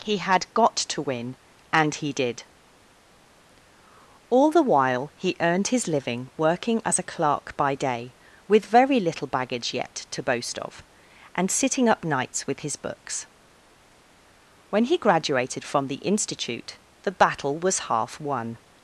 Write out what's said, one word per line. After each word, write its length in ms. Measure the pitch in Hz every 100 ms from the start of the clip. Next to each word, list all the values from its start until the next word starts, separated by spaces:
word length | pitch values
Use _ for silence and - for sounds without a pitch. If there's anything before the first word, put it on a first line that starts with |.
He 140 | - 208
had 340 | 170 185 -
"got 240 | - - -
to 240 | - -
win," 360 | 147 123 120 131 _ _ _
and 220 | 160 156
he 180 | - 151
did. 320 | 135 123 113 - _ _ _ _ _ _ _ _ _ _ - _ - - - - - _
All 200 | 247 302
the 120 | 330
while 500 | 262 147 131 127 147
he 220 | - 185 -
earned 280 | 170 180 196
his 200 | 247 185
living 420 | 147 123 120 131 -
working 420 | 156 175 - 226 175
as 120 | 170
a 100 | -
clerk 460 | - 151 139 - -
by 180 | 143
day 400 | 139 139 120 123 _ - - -
with 180 | 208 -
very 340 | 233 262 262
little 280 | 170 - 143
baggage 460 | 131 127 123 -
yet 320 | 123 - - -
to 120 | -
boast 360 | 143 120 - -
of 260 | - - - - - - -
and 160 | - 190
sitting 380 | - 269 - 233
up 160 | -
nights 420 | 165 135 123 - -
with 140 | 139
his 160 | - -
books. 500 | - - - - - _ _ _ _ _ _ _ _ _ _ _ _ _ _
When 160 | 202 240
he 120 | 349
graduated 680 | 220 165 - 131 131 -
from 240 | - 143 135
the 140 | 135
Institute, 760 | - 208 - - - 117 - - _ _
the 100 | 202
battle 460 | 190 180 147 143 151
was 320 | 180 - -
half 280 | 117 113 -
won. 400 | 147 131 113 113 _ _